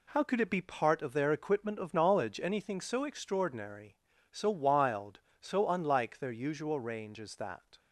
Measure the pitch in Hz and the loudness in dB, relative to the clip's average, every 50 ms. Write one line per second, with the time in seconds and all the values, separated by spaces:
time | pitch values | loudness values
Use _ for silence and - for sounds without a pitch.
0 | _ - - 294 285 - 262 226 226 190 214 185 - - - - 160 151 160 156 | _ -2 -2 -2 0 0 0 0 0 0 0 -2 -2 -6 -6 2 4 4 4 4
1 | 160 135 123 147 143 147 156 - - - 196 202 - 208 214 - - 156 - 165 | 0 -2 0 0 2 2 2 0 2 0 0 0 0 -6 -6 -6 -8 -2 2 4
2 | 160 185 208 185 127 110 98 - 156 175 208 208 - - 202 180 - - 240 254 | 4 6 4 4 2 0 -4 -4 -2 -2 -2 -2 -4 -6 -8 -8 -6 -4 -4 -4
3 | 285 294 - - - - 202 190 185 170 139 113 104 104 104 104 107 104 _ _ | -4 -4 -8 -12 -8 -4 -2 -2 -2 -2 -4 -6 -10 -10 -12 -14 -18 -20 _ _
4 | _ _ _ _ _ _ _ - - 208 214 165 135 139 143 143 139 127 110 101 | _ _ _ _ _ _ _ -2 -2 -2 0 2 4 4 6 6 6 4 2 0
5 | 101 104 - - _ _ _ _ - - - 196 214 - 175 180 160 147 139 131 | -4 -8 -16 -20 _ _ _ _ -12 -2 0 2 2 2 2 0 2 2 4 2
6 | 117 110 - - 143 127 117 113 127 147 160 147 156 151 151 143 113 117 113 110 | 2 0 -6 -8 -6 -6 -6 -4 -4 -6 -4 -4 -4 -2 -2 -2 -2 -4 -6 -6
7 | 107 107 107 107 107 98 - _ 113 98 87 - _ _ - _ _ _ | -8 -10 -12 -12 -14 -14 -10 _ -8 -8 -8 -10 _ _ -20 _ _ _